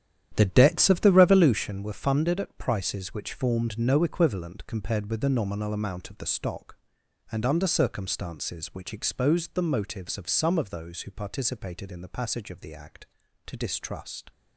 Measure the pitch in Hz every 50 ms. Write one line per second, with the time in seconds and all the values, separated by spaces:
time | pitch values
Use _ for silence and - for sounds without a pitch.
0 | _ _ _ _ _ _ - - 110 92 - 127 127 156 - - - - 185 -
1 | - 202 180 185 185 170 196 190 175 143 107 - - - 101 98 98 104 101 -
2 | - 143 135 143 160 170 175 180 196 - _ - - - 117 98 92 - - 101
3 | 92 - - 107 - - - - - 123 117 117 117 117 110 107 117 123 135 151
4 | 170 160 - - 175 143 107 92 85 82 87 - - - - 107 - - 113 107
5 | 104 104 113 110 139 139 135 120 104 98 101 104 107 107 107 104 107 101 92 90
6 | - - 98 - - - - - - 120 90 85 - - - _ _ _ _ _
7 | _ _ _ _ _ - - 110 107 127 151 170 196 180 - - 143 113 - -
8 | 98 - - - 98 87 82 76 - - 90 82 78 - - 95 90 - - 98
9 | - - - - 127 143 165 175 160 - _ 185 175 160 143 113 98 - - 101
10 | 87 85 - - 90 - - - - 165 190 175 123 95 - 82 82 85 87 -
11 | - - - - 107 98 - - 127 - 120 - - 95 87 - 107 90 90 87
12 | 87 90 - - 120 110 - 120 104 - 90 - - 80 76 76 76 - _ -
13 | - _ _ _ _ _ _ _ _ - - 117 - 104 - - - - 101 73
14 | - - - - - - _ _ _ _ _